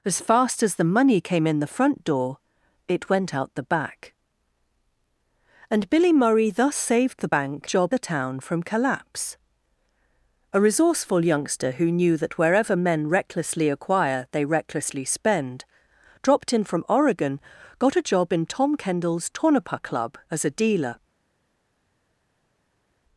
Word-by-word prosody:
As 195 -4 0
fast 240 +1 +2
as 190 -4 +1
the 170 0 +2
money 245 -6 +5
came 165 -2 0
in 155 -2 +1
the 150 0 -5
front 270 +2 +1
door, 130 -3 -2 0.5
it 180 -1 -3
went 190 -5 0
out 135 -1 -4
the - - -9
back - - -4 1.5
and 210 -2 0
Billy 340 +3 +5
Murray 225 -7 +4
thus 260 +7 +1
saved 245 +1 +1
the - - -4
bank 145 0 -2
job 185 +5 +1
the 260 - +1
town 130 - -4
from 170 +5 -5
collapse. 225 +9 -3 1.2
A 195 - +3
resourceful 215 - +3
youngster 145 -5 0
who 165 +6 0
knew 175 -1 +3
that - - -5
wherever 195 +6 +3
men 170 -4 0
recklessly 165 -3 -1
acquire, 140 -3 0
they 150 -1 -1
recklessly 150 -2 -3
spend, 140 -6 -1 0.6
dropped 275 -1 +3
in 225 -3 +2
from 175 -3 -4
Oregon, 165 - +1 0.4
got 265 +4 +2
a 360 - +3
job 185 - 0
in 165 -2 +1
Tom 270 - 0
Kendall's 175 - -3
Tonopah 310 -6 0
Club 115 0 -5
as 160 -1 -2
a 155 - +1
dealer. 190 - -1
180 Hz, 140 wpm, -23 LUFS, 155-225 Hz, 1.5 s, money